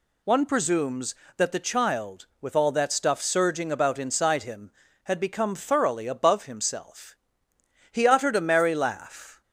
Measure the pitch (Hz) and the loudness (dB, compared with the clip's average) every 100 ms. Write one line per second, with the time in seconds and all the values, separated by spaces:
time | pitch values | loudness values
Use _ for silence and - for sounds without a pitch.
0 | _ _ - 254 285 262 160 170 139 127 | _ _ 0 0 2 0 2 0 0 -4
1 | 123 - - - 175 175 - 247 233 123 | -8 -10 -20 -2 -2 0 -4 -2 0 -2
2 | 104 95 - _ 135 151 147 139 143 - | -6 -14 -20 _ -2 2 2 2 -2 0
3 | 156 139 - 185 180 160 165 147 143 135 | 0 0 -2 2 0 0 -6 0 0 0
4 | 131 - 160 151 120 104 104 _ _ _ | -4 0 0 0 -4 -14 -16 _ _ _
5 | - 185 185 208 214 190 - 294 190 113 | -6 -4 -4 -2 -2 -4 0 2 2 -2
6 | 113 127 160 208 147 113 - 110 - - | -8 2 4 4 -4 -6 -6 -6 -14 -20
7 | - _ _ _ _ _ _ _ _ - | -20 _ _ _ _ _ _ _ _ 2
8 | 233 262 277 214 165 165 170 156 131 104 | 6 6 4 0 4 4 4 2 -2 -2
9 | - - - - _ | -14 -18 -20 -20 _